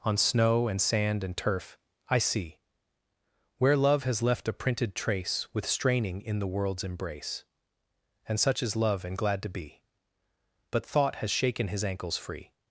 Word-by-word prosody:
On 105 -2 +1
snow 115 +2 +5
and 100 -3 0
sand 105 0 +2
and 90 -1 -6
turf, 95 -4 -2 0.3
I - - +5
see 80 -3 0 1.0
Where 140 +3 +5
Love 140 0 +4
has 120 -3 0
left 125 -1 +1
a 110 - 0
printed 120 -5 -2
trace 95 -5 -1
With - - -3
straining 115 -8 +1
in 105 -1 -3
the 100 - -2
world's 95 0 -2
embrace. 90 -5 -6 0.8
And 110 -1 -1
such 135 +2 +3
is 115 -3 -1
Love 105 -5 +1
and 90 +1 -6
glad 100 -1 0
to 105 - -4
be. 90 -5 -11 0.9
But - - 0
Thought 145 -2 +2
has 105 - -4
shaken 120 +1 +1
his 100 +2 -3
ankles 95 -4 -2
free. - - -10
105 Hz, 170 wpm, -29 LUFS, 95-120 Hz, 1.0 s, snow